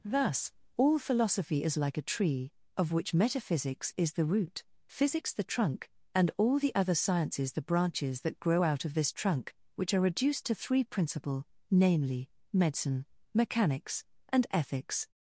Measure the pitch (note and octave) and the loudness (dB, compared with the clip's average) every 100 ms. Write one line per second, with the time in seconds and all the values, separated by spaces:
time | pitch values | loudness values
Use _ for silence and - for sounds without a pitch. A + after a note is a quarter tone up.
0 | G#3 C4+ A#3+ C3+ - - - - C#4 D#4 | -2 0 0 -2 -6 -14 -8 2 2 2
1 | - A#3 A3+ - E3 D3 D#3+ D3+ C#3+ D3+ | 0 0 2 0 0 0 0 0 -2 -2
2 | - - F#3 C3+ C3 _ - - D#3+ E3 | -6 0 0 0 -6 _ -10 -4 0 0
3 | - E3 A#3+ C4 - E3 C#3 C3+ - - | 0 2 2 -2 -2 -2 -2 -6 -8 -2
4 | E3 - D#3 G#3+ E3+ - - - _ - | -2 0 0 0 -2 -8 -18 -20 _ -2
5 | C#4+ E4 - - G3 - F#3+ C3 - - | -2 -2 -6 -6 -6 -2 -2 -2 -10 -20
6 | - F#3 F3 - A3 C#4 C#4 G3+ F#3 E3+ | -4 0 2 2 2 2 0 0 0 0
7 | - F3 D#3 - C3+ - - F3 F3+ - | 0 0 0 -2 -4 -4 -2 0 0 -2
8 | C3+ C3 D#3+ - E3+ E3+ E3+ D3 D3+ D#3 | -4 -2 -6 -4 0 2 2 0 -2 -2
9 | D3 - G3+ C#3 - _ - - F#3 F#3+ | -2 -2 0 0 -4 _ -16 -8 -2 2
10 | F#3 E3+ C4+ C#4+ - A3 - C4 B3 - | 0 2 -2 -2 -4 -6 0 0 0 -2
11 | D#3+ D3 D3 C3+ - - _ F#3 F#3 E3 | -2 -2 -4 -4 -6 -20 _ 4 6 4
12 | C3+ B2+ C3 - - F#3+ E3 - C#3 C3 | 2 -4 -8 -16 -2 2 2 0 -2 -2
13 | C#3+ - - G#3+ A#3 A#3 F#3 C3+ - - | -4 -20 -4 -2 0 2 2 0 -6 -12
14 | - - - C4 A#3+ F3+ C#3+ C3 - - | -12 -20 0 0 2 0 0 -4 -4 -8
15 | - _ _ | -10 _ _